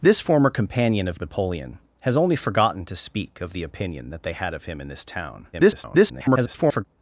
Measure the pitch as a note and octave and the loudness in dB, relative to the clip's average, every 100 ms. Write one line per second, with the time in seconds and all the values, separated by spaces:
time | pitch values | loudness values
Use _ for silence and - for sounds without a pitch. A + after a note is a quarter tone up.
0 | E3 A3 - D3+ C#3 - G2+ B2 A#2+ G#2+ | 6 4 4 4 4 2 -2 0 2 2
1 | F#2 E2+ E2+ - F#2 E2+ B1+ A#1+ _ _ | -2 -6 -6 -4 -2 -4 -8 -16 _ _
2 | C3 B2+ F3+ D#3 - G#2+ G#2+ F2 F2+ F#2+ | 0 2 2 2 0 2 2 0 -8 -6
3 | - G#2+ F2+ - F2+ F2+ D#2+ - F#2+ D2 | -4 -6 -8 -10 -8 -8 -8 -6 -6 -6
4 | B1 D#2+ F2+ E2 F#2 D#2 - D2+ C#2 C#2 | -10 -8 -8 -6 -6 -6 -10 -10 -10 -8
5 | - G2 D#2 G1+ - - F#3+ F3 - E3 | -8 -8 -10 -14 -14 2 2 2 0 4
6 | G#3+ C2 - C3 A#2+ - D#3 B2 G2 _ | 4 2 2 2 2 0 0 0 -6 _